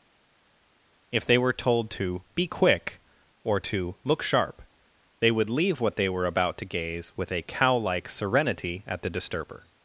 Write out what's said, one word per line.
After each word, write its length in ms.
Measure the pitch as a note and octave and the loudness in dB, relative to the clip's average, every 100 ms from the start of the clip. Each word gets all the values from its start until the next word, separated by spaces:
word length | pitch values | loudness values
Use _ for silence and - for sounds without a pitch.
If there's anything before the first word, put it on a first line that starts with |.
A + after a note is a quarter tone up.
| _ _ _ _ _ _ _ _ _ _ _ | _ _ _ _ _ _ _ _ _ _ _
If 140 | A#2 | -2
they 140 | - B2 | 4 6
were 140 | B2+ | 6
told 400 | - B2+ A#2+ A2 | 2 2 2 0
to 320 | - F#2 F2+ - | -4 -4 -4 -6
"be 140 | - F3+ | -4 -4
quick" 520 | - F3+ G2 - - _ _ _ _ | 4 4 4 0 -14 _ _ _ _
or 160 | A2+ G2+ | -2 -2
to 340 | - G2+ F2 - | 0 -4 -4 -6
"look 200 | B2+ D3+ | -2 -2
sharp," 400 | - C3+ F2+ - - _ _ _ _ _ | 2 0 0 -6 -20 _ _ _ _ _
they 100 | A#2 | 2
would 200 | A2+ G#2+ | 4 0
leave 300 | B2+ F#3+ D3 | 0 0 0
what 160 | A2+ - | -2 0
they 140 | G2 | 0
were 160 | F#2 F2+ | 0 0
about 320 | F2 F2+ - | 0 0 -2
to 80 | F#2 | -6
gaze 460 | F#2 E2 E2+ - - | -6 -6 -8 -8 -8
with 140 | F2+ | -4
a 140 | F2+ | -4
cow 320 | - - C3 B2+ | -6 0 2 2
like 320 | G#2 F2+ - | 0 -2 -4
serenity 760 | - G2+ B2 D3+ F#2 F2 F2 - | -6 0 0 0 -4 -6 -8 -8
at 160 | F#2+ | -6
the 60 | F#2+ | -6
disturber. 560 | F2 - F2 D2+ - _ _ | -6 -6 -8 -8 -14 _ _